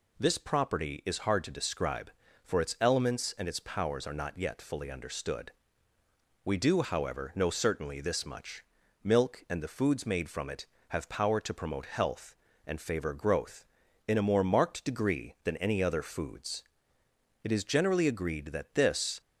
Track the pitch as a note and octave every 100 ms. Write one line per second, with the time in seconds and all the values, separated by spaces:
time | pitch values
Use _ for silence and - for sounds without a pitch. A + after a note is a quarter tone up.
0 | _ - C3+ - - D3 C3+ E2+ D#2 C#2+
1 | - F2 - G#2 D#2 C#2 - - E2 A#1+
2 | - _ _ _ - F#2 D#2+ - A#2+ C3
3 | B2 B2 - - F2 - - - E2 C#2
4 | D2 D2 D2 E2+ F2 - - D2+ C#2+ C2
5 | C#2 - - C2 - _ _ _ _ _
6 | _ _ _ _ - G2 B2 F#3 - E2+
7 | C2+ B1+ C2+ F#2+ F2+ - A2 F#2 D2 C#2+
8 | C#2+ E2 - - - - _ _ _ _
9 | G2 A#2 B2 - - F2 D#2 - C#3 C3+
10 | A2+ F#2 D#2 E2 C#2 C#2 - _ _ E2+
11 | - - G#2 A2 - F#2+ E2+ C#2 - -
12 | D#2+ - - _ _ _ - D#2 - D#2+
13 | D2+ D2 G#2 F2+ - - _ _ _ _
14 | - A2 G#2 G2+ F#2+ G#2+ E3+ - - A#2
15 | G#2+ D2+ E2 - - D#2+ F#2+ G2+ F2+ D#2+
16 | - - C#2+ - - - _ _ _ _
17 | _ _ _ _ A2 G#2+ - C#3+ F#3+ F3+
18 | D#3+ A2 F2 D#2 D2 D2 - - B2+ -
19 | - - _ _